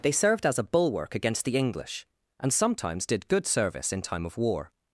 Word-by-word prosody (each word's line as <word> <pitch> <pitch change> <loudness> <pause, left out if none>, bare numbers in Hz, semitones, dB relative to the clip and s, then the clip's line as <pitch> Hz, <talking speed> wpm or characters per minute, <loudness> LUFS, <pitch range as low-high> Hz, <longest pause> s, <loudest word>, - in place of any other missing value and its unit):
They 145 - +3
served 205 +9 +4
as 130 - +3
a 125 - +1
bulwark 170 - +1
against 115 -2 -1
the 130 0 +1
English, 130 -4 -3 0.3
and 135 - -1
sometimes 125 - +1
did 110 -5 -2
good 190 -2 +2
service - - +1
in 95 0 -4
time 85 -2 -5
of 85 - -11
war. 115 -1 -2
130 Hz, 205 wpm, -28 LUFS, 100-170 Hz, 0.3 s, served